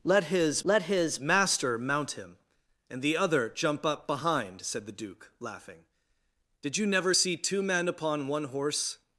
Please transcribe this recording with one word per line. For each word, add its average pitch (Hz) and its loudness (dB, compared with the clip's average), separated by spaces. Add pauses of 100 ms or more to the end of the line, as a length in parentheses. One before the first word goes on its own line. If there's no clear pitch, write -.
"Let 185 6
his 160 2
let 196 4
his 165 0
master 151 2
mount 139 -2
him, 90 -14 (500)
and 127 -8
the 151 2
other 160 2
jump 147 -2
up 151 -2
behind," 131 -2
said 107 -6
the 110 -12
duke, 98 -12
laughing. 98 -12 (800)
"Did 143 -6
you 214 0
never 185 2
see 180 2
two 196 -2
men 180 0
upon 151 -2
one 151 -2
horse?" 139 -4 (200)